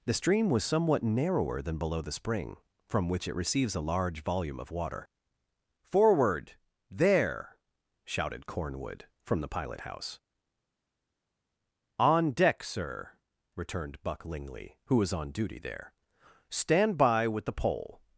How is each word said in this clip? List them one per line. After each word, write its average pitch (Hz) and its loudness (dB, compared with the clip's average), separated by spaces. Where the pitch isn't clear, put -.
The 117 0
stream 208 4
was 120 4
somewhat 156 2
narrower 113 0
than 80 -4
below 80 0
the 73 -8
spring, 87 -6
from 92 0
which 90 -2
it - -6
receives 107 -2
a 90 -2
large 85 -2
volume 82 -2
of 65 -10
water. 85 -6
"Forward, 147 4
there!" 107 0
shouted 69 -4
Cornwood 67 -6
from 90 0
the 71 -4
pilot 60 -6
house. - -12
"On 156 4
deck, 160 4
sir!" 65 -8
returned 82 -6
Buck 87 -6
Lingley, 67 -10
who 131 2
was 98 2
on 76 -4
duty 98 -4
there. - -12
"Stand 196 2
by 117 4
with 107 -2
the - -6
pole." 65 -4